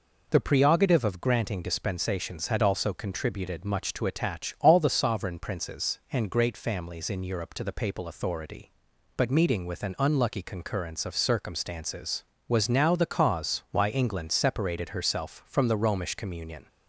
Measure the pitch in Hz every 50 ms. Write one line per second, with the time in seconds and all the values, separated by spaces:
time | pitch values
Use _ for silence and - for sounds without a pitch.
0 | _ _ _ _ _ _ - 139 - - 147 135 135 143 165 165 196 170 175 143
1 | 117 104 90 87 - 131 123 120 107 - 107 90 85 95 - - - 104 90 92
2 | - - 104 90 - - 90 78 - - 117 104 110 101 98 - - 107 92 -
3 | - 101 92 - - 120 - 95 92 92 87 80 87 101 104 92 - - - -
4 | 117 98 - - - 98 85 82 - - - _ - 147 170 185 151 135 - -
5 | - 120 113 104 - 92 90 85 - - 98 90 - - - - - - - -
6 | _ _ - 127 110 95 - 117 117 120 113 - - 120 104 92 87 85 85 82
7 | 78 - 104 92 92 92 92 87 85 - - - 110 95 - - 120 101 - -
8 | 90 85 - - - 95 87 80 80 - - 62 - _ _ _ _ _ _ _
9 | _ _ _ - 127 110 131 156 170 156 120 95 87 87 87 - - 98 92 -
10 | 135 143 151 139 123 110 - 101 - - 104 90 82 - - 98 87 82 82 -
11 | - 95 - - - - 120 110 - - 87 - - - 87 82 80 - - -
12 | - - - - _ _ _ _ _ - 120 113 104 - 120 131 147 160 180 160
13 | 165 - - - 160 123 90 80 80 - - - _ _ - 98 101 107 110 131
14 | 127 113 104 87 80 82 - - - 135 - - 101 90 85 85 87 - - 90
15 | - - - 90 80 - - - - _ - 143 131 117 113 104 107 110 104 92
16 | 87 - - - - 98 87 85 82 80 80 78 - _ _ _ _